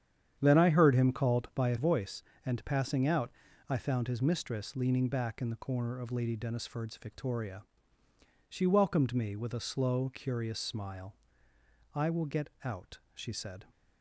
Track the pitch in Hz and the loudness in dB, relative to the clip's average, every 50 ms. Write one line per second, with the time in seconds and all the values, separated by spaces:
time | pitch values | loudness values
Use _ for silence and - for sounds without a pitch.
0 | _ _ _ _ _ _ _ _ 139 143 147 160 175 180 151 170 165 147 127 127 | _ _ _ _ _ _ _ _ 4 6 8 8 8 6 8 8 8 8 8 8
1 | 131 131 127 - 143 123 120 123 120 - _ - 131 123 120 113 131 170 170 120 | 6 4 4 2 2 2 2 2 0 -4 _ -2 0 0 0 0 2 2 2 2
2 | 95 - - - _ _ _ _ _ 135 123 117 - - 147 135 131 - - 135 | -2 -6 -10 -16 _ _ _ _ _ -4 -4 -4 -2 -2 -2 -2 -2 0 0 0
3 | 131 147 170 151 120 - _ _ _ - - _ _ - 139 123 - - 131 123 | 0 2 0 0 -2 -6 _ _ _ -20 -20 _ _ -4 -4 -4 -2 -2 -2 -2
4 | 117 120 120 110 127 151 180 - - - 120 104 101 - - 131 123 127 127 127 | -2 -2 -2 0 0 0 0 -2 -4 -8 -8 -8 -8 -8 -6 -2 0 0 2 2
5 | 127 123 127 131 123 113 - - 127 117 117 - - - 127 123 120 117 123 127 | 0 0 0 -2 -4 -4 -4 -6 -6 -6 -6 -6 -6 -4 -4 -2 -2 -4 -6 -6
6 | 123 117 123 123 120 113 117 110 117 117 117 117 - - - 120 113 110 - - | -8 -6 -4 -4 -2 -4 -4 -4 -4 -6 -6 -6 -8 -8 -8 -8 -8 -8 -10 -12
7 | - 107 _ - - 131 120 117 110 98 95 101 - _ _ _ _ _ _ _ | -14 -14 _ -8 -6 -4 -4 -4 -4 -6 -10 -12 -16 _ _ _ _ _ _ _
8 | _ _ _ _ _ _ _ _ _ _ - - 185 185 185 202 202 190 - 165 | _ _ _ _ _ _ _ _ _ _ -4 0 0 4 4 4 4 4 4 2
9 | 135 120 123 123 113 104 101 104 117 113 120 117 - - - 135 131 127 123 127 | 2 2 0 -2 -2 -2 -4 -6 -6 -6 -6 -6 -6 -6 -2 0 0 2 0 0
10 | 131 131 - - - 135 123 117 113 113 107 - - - - 107 101 98 95 92 | -2 -4 -6 -8 -6 -4 -4 -4 -4 -4 -6 -6 -8 -8 -8 -8 -8 -8 -10 -10
11 | 92 101 - _ _ _ _ _ _ _ _ _ _ _ _ _ _ _ _ 147 | -12 -14 -16 _ _ _ _ _ _ _ _ _ _ _ _ _ _ _ _ -2
12 | 151 165 165 170 160 147 135 151 147 - _ _ - 131 107 90 90 _ - - | -2 0 0 -2 -4 -2 -2 -4 -4 -4 _ _ -8 -8 -8 -8 -10 _ -20 -20
13 | _ _ _ - - - 107 - - 104 92 98 - - _ _ _ _ _ _ | _ _ _ -12 -10 -8 -8 -8 -10 -10 -12 -14 -18 -20 _ _ _ _ _ _